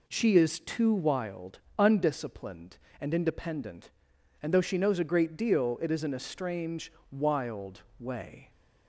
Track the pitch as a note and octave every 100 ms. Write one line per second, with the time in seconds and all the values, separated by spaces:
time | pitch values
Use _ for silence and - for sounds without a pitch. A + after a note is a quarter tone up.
0 | _ - A3+ F#3+ D#3+ - - - A3+ G#3
1 | D3+ C3+ G#2+ G2 F#2 - _ - G#3 G#3+
2 | D3+ - C#3+ - A2 E2+ F2 - _ -
3 | C#3+ E3+ E3 D3+ - D#3 A2 E2+ - _
4 | _ _ _ _ D3+ F#3 F3+ F3+ G3 F3+
5 | E3+ F3 E3 D#3+ A#3 D#3+ B2 A#2+ E3 D#3
6 | D3+ B2+ - - F3+ F3 E3 E3 - -
7 | _ C#3 D3+ D3 B2 G#2+ G2 F#2+ - -
8 | A#2+ A#2+ - - - _ _ _